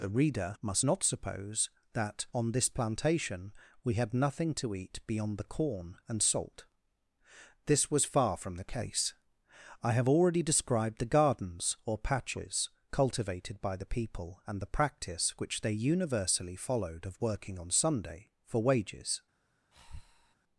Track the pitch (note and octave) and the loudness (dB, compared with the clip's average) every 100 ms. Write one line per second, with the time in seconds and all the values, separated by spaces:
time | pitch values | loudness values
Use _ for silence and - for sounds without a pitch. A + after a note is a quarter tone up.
0 | G2 A2 D3+ A2+ F2+ G#2 G#2+ F#2+ C3 F#3+ | 0 4 4 2 -4 -4 -2 2 2 2
1 | - A#2+ G2 F#2+ G2+ G#2+ - _ _ A#2+ | 0 -2 -6 -8 -6 -4 -4 _ _ -2
2 | G#2 - - B2 A#2 B2 - - A2+ A2 | -2 -4 -4 -2 0 2 0 0 -2 0
3 | D3+ E3 - F#2 G2 - - - B2+ A2 | 0 0 -2 -8 -10 -16 -20 -4 0 0
4 | A#2+ B2 C#3+ - E3 C3+ B2 F#2+ F#2 - | 2 2 0 0 -2 -2 -4 -4 -6 -10
5 | - G#2+ G#2 G#2 - - D#3 G2+ E2+ F#2+ | -4 -2 -2 -4 -6 -2 -2 -2 -8 -14
6 | - A2 - A#2+ - - - _ _ _ | -6 0 2 0 -4 -12 -20 _ _ _
7 | _ _ _ - - _ - D3 - D3 | _ _ _ -20 -20 _ 2 2 4 2
8 | - D3 A#2 - G2 F2 G2 - G2+ - | 4 4 4 0 -6 -8 -6 -6 -4 -2
9 | - - _ _ _ - - - A#2 A2+ | -4 -6 _ _ _ -20 -20 -4 2 4
10 | B2 D3+ F3+ E3+ D#3+ - - A#2 A2 G#2+ | 6 6 6 4 2 2 2 0 0 -2
11 | A#2 D3+ D3+ A#2 F#2+ F2 - - - A2 | 2 6 4 2 -4 -4 -6 -4 -4 -2
12 | - C3 - F#2 F#2 - - _ _ - | 0 -2 -2 -8 -6 -4 -4 _ _ 2
13 | C3+ - G2+ F2+ - G2 G2+ F#2 F#2+ B2 | 2 2 -4 -4 -8 -6 -4 -4 -2 -2
14 | A2+ - F2 F2 - G2+ G2 - D3 _ | -2 -6 -10 -12 -8 -8 -4 2 0 _
15 | - E2+ - - - - A#2 G#2+ B2 F3 | -10 -2 -4 -2 -6 -2 -2 0 2 2
16 | F3 A#2 F#2 - F2+ F2+ - B2 F2 E2 | 2 0 2 0 -2 -8 -2 -2 -2 -6
17 | F#2+ - A#2 G2+ - F#2 F2 - D#3+ C3+ | -10 -2 -2 -2 -6 -10 0 2 2 0
18 | E2+ - - _ _ A#2 A#2 C3 F#2+ B2+ | -4 -12 -16 _ _ 2 4 2 0 -8
19 | - - _ _ _ _ _ - - - | -6 -6 _ _ _ _ _ -20 -14 -14
20 | - _ _ _ _ | -14 _ _ _ _